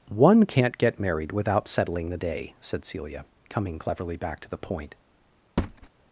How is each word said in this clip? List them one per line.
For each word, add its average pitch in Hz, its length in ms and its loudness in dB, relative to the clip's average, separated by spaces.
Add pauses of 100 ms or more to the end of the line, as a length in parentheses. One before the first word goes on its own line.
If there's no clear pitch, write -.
"One 180 360 8
can't 123 320 0
get 120 220 2
married 80 320 -2
without 101 360 0
settling 87 420 0
the 87 80 -6
day," 82 460 -6
said - 240 -6
Celia, 73 400 -8 (240)
coming 92 300 -4
cleverly 85 400 -6
back 82 220 -8
to - 80 -16
the - 100 -10
point. 76 360 -8 (1160)